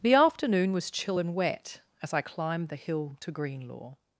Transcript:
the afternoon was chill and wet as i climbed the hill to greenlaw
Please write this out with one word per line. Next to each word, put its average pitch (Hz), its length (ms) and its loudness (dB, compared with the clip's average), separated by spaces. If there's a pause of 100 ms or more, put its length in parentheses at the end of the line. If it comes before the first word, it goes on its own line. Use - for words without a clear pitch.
the 240 120 8
afternoon 226 560 4
was 180 180 -2
chill - 300 -2
and 170 160 -2
wet - 480 -4 (200)
as - 120 -6
i 147 80 0
climbed 165 480 -4
the 151 80 -8
hill 151 460 -6
to - 100 -10
greenlaw 131 640 -8 (240)